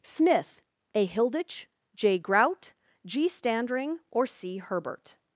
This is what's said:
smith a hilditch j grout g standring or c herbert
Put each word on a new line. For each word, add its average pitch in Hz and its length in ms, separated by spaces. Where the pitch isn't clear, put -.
smith - 580
a 208 100
hilditch 233 600
j 196 220
grout 208 560
g 254 220
standring 254 720
or 247 160
c 185 320
herbert 180 580